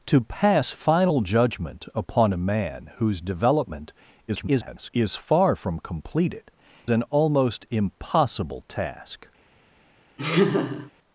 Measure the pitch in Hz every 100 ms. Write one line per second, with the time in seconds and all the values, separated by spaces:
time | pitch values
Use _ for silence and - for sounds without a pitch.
0 | - 143 113 - 208 175 - - - 165
1 | 185 147 92 113 120 - 78 - - -
2 | - - 107 90 90 107 90 65 76 -
3 | 110 95 87 85 117 151 131 - 76 _
4 | - _ - 104 - 135 - - - 120
5 | 107 - - 156 185 113 101 82 - 160
6 | - 151 175 - - _ _ - - 117
7 | - 143 156 143 131 - - 113 98 _
8 | - 165 139 - 78 65 - - 80 -
9 | - - - _ _ _ _ _ _ _
10 | _ - 147 165 - 196 - - - _
11 | _